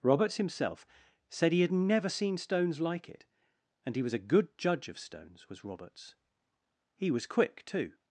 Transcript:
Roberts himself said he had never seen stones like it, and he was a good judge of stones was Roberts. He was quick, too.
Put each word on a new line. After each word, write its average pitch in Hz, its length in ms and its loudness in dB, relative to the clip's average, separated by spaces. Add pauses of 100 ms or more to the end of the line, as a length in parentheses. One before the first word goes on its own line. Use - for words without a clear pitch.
Roberts 143 360 4
himself 147 480 -4 (440)
said 165 220 2
he 175 100 4
had 175 100 4
never 190 380 2
seen 196 280 -2
stones 175 440 0
like 170 260 -4
it, - 180 -20 (600)
and 123 100 -4
he 127 60 0
was 120 120 -2
a 117 60 -2
good 117 380 2
judge 175 320 -2
of 85 100 -14
stones 85 500 -18
was 95 140 -14
Roberts. 92 520 -14 (800)
He 190 140 -2
was 117 160 0
quick, - 400 0
too. 110 280 -4 (160)